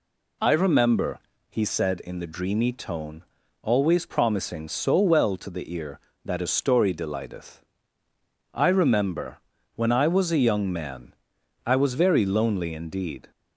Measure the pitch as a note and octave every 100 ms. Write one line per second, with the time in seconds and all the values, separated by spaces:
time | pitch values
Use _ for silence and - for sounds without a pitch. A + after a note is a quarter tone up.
0 | _ _ _ _ B2+ D#3 F#3 C#3 A#2+ A2
1 | D2+ C2 _ _ _ - G#2+ - G2 F#2
2 | - F2+ E2+ D#2+ F#2 G#2 B2 B2 - E2
3 | D#2 D#2 _ _ _ _ G#2+ B2 D3 F3
4 | - - A#2 G#2+ - E2 D#2+ - - D#3+
5 | G3+ D#3+ A#2 F#2 - F2+ D#2 E2+ D2+ C#2
6 | _ _ - F2 F2 - - B2 G2+ E2
7 | D#2+ C#2+ C2 A1+ - - _ _ _ _
8 | _ _ _ _ _ - D3+ F#3+ D3+ G#2+
9 | G2 D#2+ C2+ - _ _ _ - A#2 A#2+
10 | D3+ F#3 F3 E3 A#2+ G#2 G2 F2 D2 C2
11 | A#1+ _ _ _ _ _ A#2 C3 C#3 B2+
12 | F#3 D3+ G2 G2+ A2+ G2 E2+ D#2+ E2 F#2+
13 | F2 C2+ - _ _